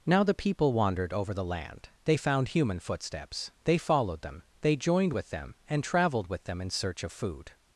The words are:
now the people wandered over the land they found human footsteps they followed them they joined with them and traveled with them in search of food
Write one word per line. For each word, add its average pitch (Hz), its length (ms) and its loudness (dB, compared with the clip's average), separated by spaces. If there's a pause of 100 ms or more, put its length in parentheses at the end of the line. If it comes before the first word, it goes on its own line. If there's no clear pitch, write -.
now 185 200 6
the 196 100 4
people 156 400 2
wandered 92 400 2
over 101 180 -2
the 92 140 -2
land - 440 -8 (160)
they 160 120 4
found 135 320 2
human 113 300 2
footsteps - 720 -8 (120)
they 165 120 4
followed 139 460 0
them 76 220 -12 (180)
they 151 140 4
joined 175 360 2
with 104 200 -4
them 73 260 -8 (120)
and 147 140 0
traveled 143 460 2
with 92 160 -6
them 90 160 -4
in 92 100 -4
search - 320 -4
of - 100 -6
food 80 420 -8 (220)